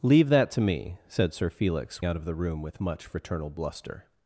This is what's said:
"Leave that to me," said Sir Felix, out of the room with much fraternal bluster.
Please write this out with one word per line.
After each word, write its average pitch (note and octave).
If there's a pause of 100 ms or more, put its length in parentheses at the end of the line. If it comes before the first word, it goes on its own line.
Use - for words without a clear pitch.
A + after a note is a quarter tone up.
"Leave C#3
that C#3
to -
me," F2 (100)
said -
Sir F2
Felix, E2
out F2
of D#2
the E2
room E2
with D2+
much F2
fraternal D#2
bluster. - (180)